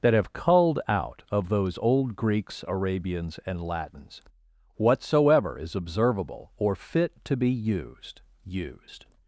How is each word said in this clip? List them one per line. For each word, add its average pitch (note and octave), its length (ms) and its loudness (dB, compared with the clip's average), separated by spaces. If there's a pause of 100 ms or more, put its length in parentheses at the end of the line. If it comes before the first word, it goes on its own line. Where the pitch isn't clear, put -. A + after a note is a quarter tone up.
that A#2+ 120 4
have G#2+ 200 2
culled E3+ 540 4
out G#2 440 -2
of G2+ 180 0
those G2 280 0
old B2+ 380 0
Greeks, G#2+ 520 -2
Arabians, F2+ 800 -4
and F2+ 160 -6
Latins, D#2+ 600 -8 (540)
whatsoever B2+ 840 4
is E2 180 -10
observable F2+ 840 -2
or G2+ 180 0
fit - 500 -4
to C#3 120 -2
be B2 140 2
used G#2+ 720 -6 (240)
used. F2 600 -10 (240)